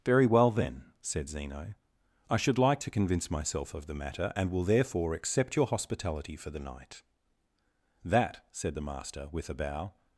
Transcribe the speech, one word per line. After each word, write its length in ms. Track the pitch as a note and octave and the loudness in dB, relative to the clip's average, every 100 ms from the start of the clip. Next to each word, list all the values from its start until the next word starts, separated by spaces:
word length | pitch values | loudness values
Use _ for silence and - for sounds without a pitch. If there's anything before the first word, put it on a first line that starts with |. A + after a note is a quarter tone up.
"Very 220 | - B2+ | 6 6
well, 240 | B2+ A#2 A#2+ | 8 8 6
then," 440 | G#2 C#2+ B1+ - _ | 4 0 -4 -16 _
said 280 | - - C#2+ | -6 -4 -4
Zeno; 480 | D2+ C#2+ C#2+ F#2 - _ _ _ _ _ | -6 -8 -8 -10 -14 _ _ _ _ _
"I 80 | A2+ | 0
should 200 | - B2 | 2 4
like 240 | C3 C#3+ | 4 2
to 100 | - | -2
convince 400 | A2 F#2+ F2+ - | 0 2 2 0
myself 420 | D#2 D2+ D#2 C#2+ | -4 -4 -4 -6
of 140 | D#2 D2 | -10 -8
the 80 | |
matter, 360 | D2 C#2 C2+ F#2 G2+ | -8 -8 -4 -4 -2
and 140 | F#2+ | 0
will 140 | F2+ | 0
therefore 500 | F2+ A2 C#3 F2 E2 | 4 4 4 0 -2
accept 420 | D#2+ - - B2+ - | -2 -2 0 0 0
your 120 | C3 | 0
hospitality 680 | A#2 - G#2+ F#2+ D2+ D2 D2 | 0 -4 -4 -4 -4 -8 -10
for 140 | - | -10
the 100 | D2+ | -8
night." 420 | C#2 C2 C2+ - _ _ _ _ _ _ _ _ _ _ | -10 -12 -16 -20 _ _ _ _ _ _ _ _ _ _
"That," 420 | F2 G#2+ A2+ - _ | 2 2 2 -8 _
said 240 | - F2 | -6 -4
the 140 | D2+ D2 | -4 -6
Master, 400 | C#2 - C#2+ C#2+ | -8 -10 -12 -8
with 180 | D#2+ - | -8 -8
a 60 | |
bow 380 | C#2 C#2+ D2+ G2 _ _ | -6 -6 -6 -8 _ _